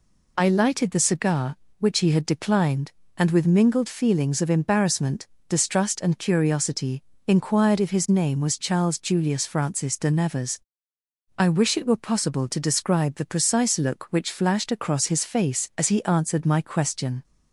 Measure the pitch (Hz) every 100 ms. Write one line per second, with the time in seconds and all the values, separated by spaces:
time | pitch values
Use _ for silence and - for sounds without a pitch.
0 | _ _ _ - 185 190 240 269 208 175
1 | - 165 196 156 131 - - _ 208 -
2 | 175 156 156 156 - 208 165 135 143 _
3 | - - 175 170 165 185 226 247 233 -
4 | 240 175 139 139 165 165 156 208 190 -
5 | 139 139 - - _ 170 - 190 202 -
6 | 180 160 - 170 156 151 - 143 135 131
7 | - - - 190 - 214 214 202 190 190
8 | 180 190 156 139 151 - - 180 175 160
9 | - 180 156 139 - 160 143 - 139 -
10 | 151 156 170 135 127 - _ _ _ _
11 | _ _ _ - 180 165 220 - 254 226
12 | - 220 156 139 131 160 151 - - 175
13 | 151 139 151 170 - 233 240 - 131 -
14 | - 170 - - 185 202 - - - 143
15 | - 160 - 240 165 127 - - - 208
16 | - 170 160 165 156 151 - - 147 -
17 | 131 127 - _ _